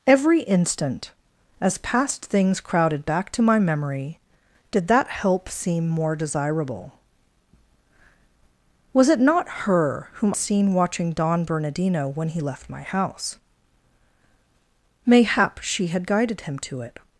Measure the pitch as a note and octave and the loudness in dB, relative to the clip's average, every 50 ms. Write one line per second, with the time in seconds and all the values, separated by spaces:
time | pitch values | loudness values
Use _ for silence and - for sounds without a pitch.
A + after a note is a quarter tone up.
0 | _ C4 C#4 C4+ C#4 D#4+ E4+ E4 - - G3+ F3+ F3 - - - D#3+ C#3 A2+ - | _ 6 4 6 6 4 2 2 2 2 2 2 2 0 -2 -4 -4 -4 -4 -6
1 | - - _ _ _ _ _ _ _ _ _ _ - F#3+ - - - - - B3 | -10 -16 _ _ _ _ _ _ _ _ _ _ -2 -2 -2 -2 -6 -2 0 0
2 | C#4 C#4 - - - - - G3+ F#3+ F#3+ F#3+ - - - - E3+ E3 D#3+ D#3 C#3+ | 0 -2 -4 -10 -6 -2 0 2 2 2 0 -2 -4 -2 0 2 2 2 0 -2
3 | D3 - D#3 F3 - - - - A3+ A3+ A3 A3 G3 E3+ D#3 D3 D3 C#3+ C#3 C3+ | -4 -2 -2 -2 -4 -4 -2 0 2 4 4 4 2 0 0 -2 -4 -4 -6 -6
4 | C3+ C#3+ E3 _ _ _ _ _ _ _ _ _ _ _ - G3+ E3+ F3 A3+ B3+ | -8 -8 -12 _ _ _ _ _ _ _ _ _ _ _ -2 -2 2 4 2 2
5 | - - - - - G3 F#3 F#3 - - - - - F#3+ E3+ E3 E3 E3 E3 D#3+ | 2 0 -8 -2 0 0 0 0 -2 -8 -12 -6 -4 -2 -2 0 0 0 0 0
6 | D#3+ D#3 D#3+ D3+ D#3+ C#3+ - D3+ C#3+ D3 D#3 D#3+ D3+ B2+ A#2 F#2 - C3+ _ _ | 0 -2 -2 -4 -4 -4 -2 -2 -2 -2 -2 -2 -4 -4 -8 -10 -12 -18 _ _
7 | _ _ _ _ _ _ _ _ _ _ _ _ _ _ _ _ _ _ _ _ | _ _ _ _ _ _ _ _ _ _ _ _ _ _ _ _ _ _ _ _
8 | _ _ _ _ _ _ _ _ _ _ _ _ _ _ _ _ _ _ - C4 | _ _ _ _ _ _ _ _ _ _ _ _ _ _ _ _ _ _ 4 4
9 | C4 C#4 D#4+ A3 B3+ C#4 E4 F4+ - - - - - G#3 F#3 F3 D#3 C#3 A#2+ - | 6 6 6 4 4 4 4 2 -2 -4 -10 -8 -2 2 2 2 2 0 -2 -6
10 | - - - - A3 G#3 - - - - G#3 G3+ G3+ G3 F#3+ F3+ F3 F3 - - | -10 -14 -8 -2 -2 -2 -2 -2 -4 -2 0 2 2 2 2 2 0 0 -2 -4
11 | E3+ E3+ D#3 - D#3+ D#3+ E3+ E3+ E3+ D#3+ E3 D#3 D3+ D3 C#3+ E3+ F3+ F#3+ F3+ D#3 | -4 -4 -2 -2 0 0 0 0 0 -2 -2 -2 -2 -4 -4 -2 -2 0 0 -2
12 | C#3 C3+ C#3 D3+ D#3+ D#3+ D#3 E3+ D3 C#3 B2 - - - C3+ C3+ C#3+ - - F#3+ | -2 -4 -4 -4 -6 -4 -4 -4 -6 -6 -8 -10 -14 -16 -16 -14 -12 -6 -4 -4
13 | F#3+ - - - - - - _ _ _ _ _ _ _ _ _ _ _ _ _ | -4 -4 -6 -10 -12 -12 -12 _ _ _ _ _ _ _ _ _ _ _ _ _
14 | _ _ _ _ _ _ _ _ _ _ _ _ _ _ _ _ _ _ _ _ | _ _ _ _ _ _ _ _ _ _ _ _ _ _ _ _ _ _ _ _
15 | _ A#3+ A#3+ A#3+ A#3 - - C4 G3+ - - - - - - - F#3 E3+ E3 F#3 | _ 6 6 6 6 6 4 2 2 0 0 -10 -8 -6 -4 -4 -2 -2 -2 -4
16 | F3+ - G3+ G#3 A#3+ A3+ A3 - - - C#3 C#3 - - C#3 B2+ A#2 A#2 _ - | -2 0 0 0 0 -2 -4 -8 -8 -10 -10 -10 -10 -10 -10 -10 -10 -12 _ -20
17 | _ _ _ | _ _ _